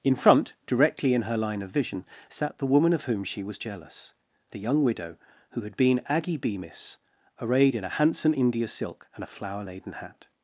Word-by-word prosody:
In 135 -1 +4
front, - - +6
directly 135 0 +3
in 120 -2 +2
her 115 +1 -3
line 105 -2 -2
of 95 -1 -9
vision, 100 -9 -2 0.2
sat 150 -1 -4
the 135 - -3
woman 145 +5 +5
of 155 -3 -1
whom 115 -6 -2
she 100 +1 -5
was 105 +1 -8
jealous 95 -8 -10 0.4
the - - -9
young 135 +9 +1
widow, 85 -10 -1 0.4
who 120 - -5
had 105 -2 -11
been 130 -1 +4
Aggie 160 +3 0
Bemis, 100 - -6 0.4
arrayed 130 +3 +4
in 110 -5 -4
a - - -5
handsome 155 0 +2
India 120 -4 +1
silk - - -7
and - - -9
a - - -9
flower 100 +1 -8
laden 95 -2 -11
hat. - - -13
120 Hz, 200 wpm, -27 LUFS, 100-140 Hz, 0.4 s, front